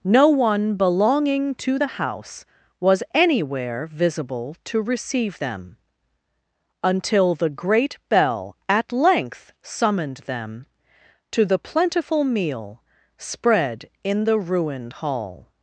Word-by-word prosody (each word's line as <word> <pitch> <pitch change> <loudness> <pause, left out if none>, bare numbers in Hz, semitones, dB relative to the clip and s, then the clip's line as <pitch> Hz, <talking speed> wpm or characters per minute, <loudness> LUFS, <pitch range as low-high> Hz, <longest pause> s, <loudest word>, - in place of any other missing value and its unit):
No 250 +10 +7
one 215 -7 +2
belonging 275 +10 +2
to 260 +2 -2
the 280 0 -2
house - - -6 0.3
was 190 +1 +3
anywhere 140 - +1
visible 150 -5 -3
to 225 -1 -2
receive 240 - -3
them, 95 - -7 1.0
until 185 0 +2
the 165 +1 0
great 215 - 0
bell - - +2
at 220 +5 +1
length 335 +9 +1
summoned 175 - -2
them 120 0 -8 0.6
to 220 -3 +3
the 190 -1 +2
plentiful 325 - 0
meal 135 - -3 0.3
spread 145 - 0 0.2
in 200 +2 0
the 220 -1 +3
ruined 155 - -3
hall. 125 - -6
190 Hz, 110 wpm, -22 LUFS, -, 1.0 s, No